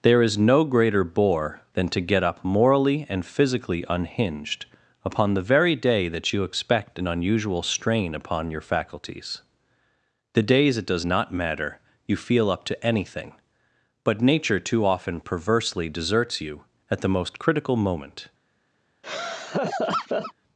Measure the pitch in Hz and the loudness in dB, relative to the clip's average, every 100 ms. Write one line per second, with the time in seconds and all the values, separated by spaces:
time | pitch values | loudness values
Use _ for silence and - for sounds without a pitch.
0 | 117 120 113 104 107 139 160 123 113 101 | 8 6 4 4 4 6 4 2 4 2
1 | 85 95 101 82 78 - _ - 90 - | 0 2 2 2 -2 -8 _ -2 -2 -2
2 | 87 98 87 - 95 98 123 139 139 143 | 0 2 2 -2 -2 2 4 4 2 -2
3 | 147 95 - - 139 123 - 85 - 87 | -4 -6 -4 0 0 0 -2 -6 -2 -2
4 | 85 - 101 76 73 - - _ _ _ | -2 -2 -4 -4 -8 -10 -12 _ _ _
5 | - - 104 98 92 139 175 143 127 110 | -6 0 0 0 2 2 4 0 0 2
6 | 90 82 - 101 92 - - 117 - - | 0 -4 -4 -2 -4 -6 0 -2 -2 -6
7 | 90 85 87 110 104 87 - - - 113 | -2 0 0 0 0 -4 -2 -4 0 0
8 | 90 76 - 82 82 78 - 85 76 73 | -2 -6 -6 -6 -4 -8 -4 -4 -4 -12
9 | - - - - _ _ _ _ _ _ | -14 -14 -14 -16 _ _ _ _ _ _
10 | _ _ _ 123 107 127 147 113 92 90 | _ _ _ 0 4 4 4 0 -2 -2
11 | 87 95 - 92 85 78 73 - _ _ | 0 0 -2 -4 -4 -4 -6 -10 _ _
12 | - 101 - 120 104 87 - - 117 113 | -4 -4 0 2 2 -2 -4 -4 -2 -2
13 | 87 - - - _ _ _ _ _ _ | -4 -10 -14 -18 _ _ _ _ _ _
14 | 110 104 123 156 - 98 - 113 101 92 | -2 4 4 4 2 -2 0 2 2 0
15 | - 85 - 90 87 113 - 92 82 85 | -2 -8 -6 -6 0 0 0 -6 -6 -4
16 | 82 110 120 - 76 76 _ _ _ 101 | 0 0 0 -6 -10 -12 _ _ _ -2
17 | 98 92 87 - - 151 143 120 98 85 | 0 0 -2 -2 0 0 0 0 0 -2
18 | 69 - - _ _ _ _ _ _ _ | -8 -18 -20 _ _ _ _ _ _ _
19 | - 622 679 659 - - 247 762 - 1077 | -12 -10 -10 -10 -8 -4 -4 -4 -4 -4
20 | - - 1077 _ _ | -4 -6 -8 _ _